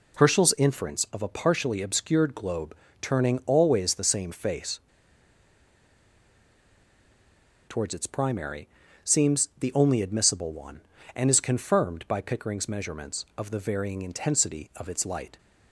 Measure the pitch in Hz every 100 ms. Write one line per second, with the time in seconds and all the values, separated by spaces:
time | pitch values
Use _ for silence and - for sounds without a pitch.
0 | _ - 147 - 175 - 139 135 82 73
1 | - 101 101 - 165 170 131 101 98 -
2 | - 160 156 - 95 85 78 - _ _
3 | - 131 123 123 - 143 165 113 90 -
4 | 95 104 90 - 104 80 - - _ _
5 | _ _ _ _ _ _ _ _ _ _
6 | _ _ _ _ _ _ _ _ _ _
7 | _ _ _ _ _ _ _ 120 101 90
8 | - - 135 110 73 73 - _ _ _
9 | - 160 147 143 - _ 127 139 143 123
10 | 92 107 - 90 82 78 69 67 _ _
11 | - - 131 131 - 123 - 202 104 82
12 | - 101 - 120 110 101 104 104 90 76
13 | 71 - - - 104 107 95 101 101 95
14 | 92 - 151 147 85 78 76 - 80 87
15 | 95 85 65 - _ _ _